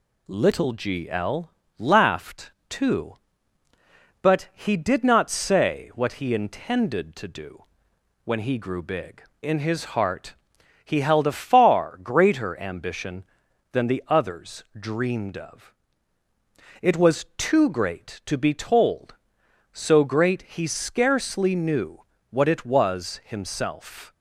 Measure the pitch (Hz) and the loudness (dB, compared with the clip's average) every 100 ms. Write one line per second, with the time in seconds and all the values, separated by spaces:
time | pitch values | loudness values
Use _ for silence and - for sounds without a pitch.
0 | _ _ - 95 160 - 127 113 101 90 | _ _ -12 0 0 0 -4 -4 -6 -6
1 | 73 85 90 147 170 _ _ _ 113 208 | -4 -4 -4 -4 -8 _ _ _ 2 4
2 | 147 85 - - - _ _ - 269 110 | 4 0 -8 -20 -20 _ _ -4 -2 -2
3 | 76 - _ _ _ _ _ _ _ _ | -4 -18 _ _ _ _ _ _ _ _
4 | _ _ 190 185 - _ - 202 156 277 | _ _ 2 2 -2 _ -2 -2 0 0
5 | 254 226 - - - 196 107 71 - - | 4 2 2 -6 0 2 2 -2 -12 -4
6 | 120 - 135 110 104 - - 247 208 104 | -4 -4 -2 -2 -4 -10 -4 -2 0 -2
7 | 80 - - 80 76 78 _ _ _ _ | -6 -12 -14 -14 -16 -18 _ _ _ _
8 | _ _ - 113 107 127 95 90 80 92 | _ _ -6 -4 -2 -6 -6 -8 -6 -8
9 | 80 - _ _ 139 156 151 165 - - | -10 -20 _ _ -6 -4 -2 -4 -4 -2
10 | 98 90 - - _ _ _ _ - 151 | -2 -2 -12 -20 _ _ _ _ -4 -2
11 | 139 156 147 131 - 254 233 104 78 92 | 2 2 2 -4 4 8 8 6 0 -12
12 | 92 135 190 208 208 - 95 90 90 - | 0 4 4 4 -6 -6 -8 -6 -6 -8
13 | 95 92 - _ _ _ _ 127 120 131 | -10 -12 -16 _ _ _ _ -2 0 -2
14 | - 156 98 85 87 - _ 110 107 110 | 2 0 0 -10 -16 -20 _ -12 -8 -4
15 | 123 120 98 85 78 - - _ _ _ | -4 -4 -6 -10 -14 -20 -20 _ _ _
16 | _ _ _ _ _ _ - - 170 165 | _ _ _ _ _ _ -20 -4 -2 4
17 | 175 156 - - - 311 294 123 95 85 | 4 2 -10 -8 0 4 4 2 -2 -4
18 | - - - 143 151 147 - 233 156 85 | -14 -18 -6 0 0 -2 2 4 4 0
19 | - - _ _ _ _ _ - - 156 | -12 -20 _ _ _ _ _ -14 4 4
20 | 139 139 180 185 - - 165 - - - | 6 2 2 0 -10 -8 -6 -6 -6 0
21 | 247 269 - - 190 180 160 147 80 85 | 2 0 -2 -2 0 0 0 -2 -4 -10
22 | _ _ _ 120 143 160 120 131 101 92 | _ _ _ 0 2 0 2 2 2 -2
23 | 87 - - 107 92 - 110 76 - - | -8 -14 -10 -8 -8 -6 -6 -8 -18 -20
24 | - _ | -20 _